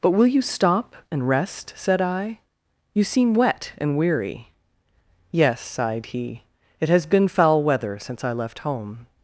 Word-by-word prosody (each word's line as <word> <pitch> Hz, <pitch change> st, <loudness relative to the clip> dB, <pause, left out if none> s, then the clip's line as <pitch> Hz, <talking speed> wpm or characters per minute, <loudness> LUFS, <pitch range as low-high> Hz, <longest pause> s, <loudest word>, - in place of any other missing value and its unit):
'But 180 Hz, -, +4 dB
will 220 Hz, +7 st, +6 dB
you 270 Hz, +2 st, +3 dB
stop 195 Hz, -3 st, +1 dB
and 135 Hz, -6 st, -3 dB
rest?' 135 Hz, +9 st, -2 dB
said 190 Hz, -1 st, +1 dB
I; 190 Hz, +5 st, -3 dB, 0.5 s
'you 210 Hz, 0 st, +3 dB
seem 240 Hz, +1 st, +2 dB
wet 245 Hz, +2 st, +1 dB
and 145 Hz, 0 st, -1 dB
weary.' 155 Hz, -7 st, -2 dB, 0.8 s
'Yes,' 140 Hz, -8 st, +3 dB
sighed 110 Hz, +2 st, -4 dB
he, 120 Hz, -1 st, -8 dB, 0.4 s
'it 160 Hz, -, 0 dB
has 175 Hz, -2 st, +4 dB
been 195 Hz, +3 st, +4 dB
foul 155 Hz, -4 st, +4 dB
weather 125 Hz, -9 st, -1 dB
since 120 Hz, +4 st, -10 dB
I 125 Hz, -, -1 dB
left 115 Hz, -1 st, -7 dB
home.' 115 Hz, -5 st, -7 dB
155 Hz, 160 wpm, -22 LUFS, 120-190 Hz, 0.8 s, will